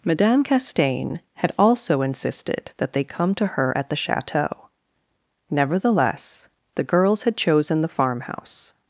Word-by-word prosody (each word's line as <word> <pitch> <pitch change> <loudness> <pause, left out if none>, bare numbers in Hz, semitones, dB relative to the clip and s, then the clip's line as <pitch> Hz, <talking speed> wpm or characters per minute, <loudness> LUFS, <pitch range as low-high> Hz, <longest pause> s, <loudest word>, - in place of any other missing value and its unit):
Madame 210 - +4
Castaigne 255 - 0 0.2
had 180 - -1
also 205 - +4
insisted 135 -1 -5
that - - -3
they 140 0 +1
come 175 +7 -1
to 205 +1 0
her 130 -8 -1
at 140 - -3
the 150 - -3
chateau; - - -2 0.8
nevertheless, 175 - 0 0.3
the - - -1
girls 190 +4 +3
had 235 -3 0
chosen 155 -4 +2
the 160 - 0
farmhouse. 130 -6 -3
170 Hz, 135 wpm, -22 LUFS, 140-215 Hz, 0.8 s, Madame